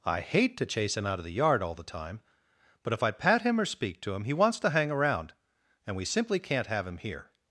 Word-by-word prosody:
I - - -1
hate 250 -1 +2
to - - -1
chase 105 -1 -1
him 105 - -2
out 95 -2 -2
of 85 - -10
the 85 - -9
yard 150 - +4
all 85 -3 -4
the 85 - -14
time; 85 +8 -10 0.6
but - - -5
if - - -1
I - - +4
pat 225 +2 +4
him 240 -2 +3
or 215 - +2
speak 95 - -5
to 100 -3 -5
him 100 - -6
he 135 +6 -2
wants 215 +7 +4
to - - +3
hang 155 -1 +3
around, 140 - 0 0.5
and 100 - -6
we 95 -1 -6
simply 215 - +1
can't 140 - -1
have 105 -3 -3
him 90 -1 -10
here. - - -10
110 Hz, 265 wpm, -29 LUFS, -, 0.6 s, yard